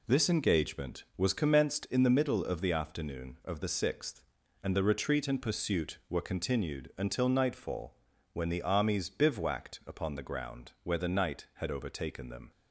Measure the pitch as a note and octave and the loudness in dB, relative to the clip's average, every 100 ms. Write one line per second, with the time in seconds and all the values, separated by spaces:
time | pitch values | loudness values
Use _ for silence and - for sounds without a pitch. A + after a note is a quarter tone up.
0 | - C3+ - E3+ G#2+ E2 D2 - C#2 - | 4 4 4 4 6 4 4 -4 -8 -10
1 | - - F#2+ - D3+ D3+ D3+ - - C3 | -16 0 0 2 4 4 4 -2 0 4
2 | B2+ C3 D3+ G#2+ - E2+ F#2+ D#2+ D2+ - | 6 6 4 0 0 0 2 0 -2 -6
3 | D#2 C2 B1+ B1+ - D#2+ F2+ - F2+ - | -6 -6 -10 -12 -8 -6 -4 -2 -2 -4
4 | - - _ _ _ _ G2 F#2+ G2 G#2 | -12 -14 _ _ _ _ 0 2 4 2
5 | - D3 C#3+ C3+ A2+ - - F#2 D2+ - | 2 0 0 -2 -2 -4 0 0 -2 -10
6 | _ F2 - F#2 - B2 E2+ C#2 C2 - | _ -4 -2 -4 0 0 0 -4 -10 -4
7 | G2 - B2+ C3 C3 - - A#1 A1+ _ | -4 0 2 2 0 -2 -8 -6 -8 _
8 | _ _ _ E2+ E2+ E2+ F2 G2+ G#2+ G#2 | _ _ _ -4 -2 0 2 2 4 0
9 | F2 - D3+ A#2 D#2 B1+ - - - - | -2 2 2 2 -2 -2 -8 -16 -14 -6
10 | D#2+ C#2+ C2+ C2+ A#1+ A#1 A#1 _ - E2+ | -4 -4 -6 -6 -6 -12 -18 _ -4 -2
11 | F2 F#2+ F2 D2 - - D#2 C#2 C#2 - | 0 0 -2 -4 -14 -8 -6 -4 -6 -6
12 | E2 - B1+ A#1+ A#1 _ _ | -6 -6 -12 -12 -16 _ _